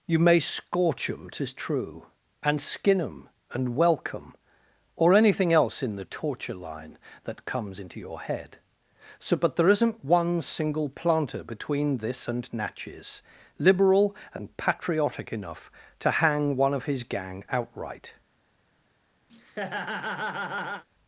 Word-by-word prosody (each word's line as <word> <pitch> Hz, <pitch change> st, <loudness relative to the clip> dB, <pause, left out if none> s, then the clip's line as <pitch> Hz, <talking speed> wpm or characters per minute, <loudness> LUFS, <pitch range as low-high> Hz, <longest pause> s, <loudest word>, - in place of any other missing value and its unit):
You 165 Hz, -2 st, +3 dB
may 170 Hz, +1 st, +7 dB
scorch 170 Hz, +1 st, 0 dB
'em, -, -, -7 dB
'tis -, -, -5 dB
true, -, -, -5 dB, 0.3 s
and 150 Hz, 0 st, +2 dB
skin 195 Hz, +6 st, +2 dB
'em, 150 Hz, -, -7 dB, 0.2 s
and 125 Hz, -1 st, -2 dB
welcome, 165 Hz, 0 st, +1 dB, 0.6 s
or 170 Hz, +2 st, +6 dB
anything 200 Hz, -4 st, +6 dB
else 155 Hz, -3 st, +4 dB
in 110 Hz, -5 st, -2 dB
the 95 Hz, -1 st, -8 dB
torture -, -, -5 dB
line 80 Hz, -3 st, -12 dB, 0.3 s
that -, -, -9 dB
comes 105 Hz, -6 st, -5 dB
into 95 Hz, -3 st, -11 dB
your -, -, -10 dB
head; -, -, -7 dB, 0.6 s
so -, -, +1 dB
but -, -, +1 dB
there 170 Hz, +3 st, +5 dB
isn't 225 Hz, +2 st, +3 dB
one 170 Hz, +2 st, +3 dB
single 155 Hz, 0 st, -1 dB
planter 160 Hz, -1 st, 0 dB
between 145 Hz, +4 st, -2 dB
this 120 Hz, +3 st, -5 dB
and 120 Hz, 0 st, -4 dB
Natchez 110 Hz, -2 st, -7 dB, 0.4 s
liberal 195 Hz, +2 st, +6 dB, 0.2 s
and -, -, -11 dB
patriotic 155 Hz, -4 st, -1 dB
enough 105 Hz, -4 st, -9 dB, 0.3 s
to -, -, +2 dB
hang 150 Hz, -3 st, +3 dB
one 135 Hz, +1 st, +4 dB
of 135 Hz, -3 st, -3 dB
his 135 Hz, -4 st, -2 dB
gang 95 Hz, -2 st, -7 dB
outright." 125 Hz, -2 st, -6 dB
150 Hz, 130 wpm, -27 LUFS, 120-170 Hz, 0.6 s, may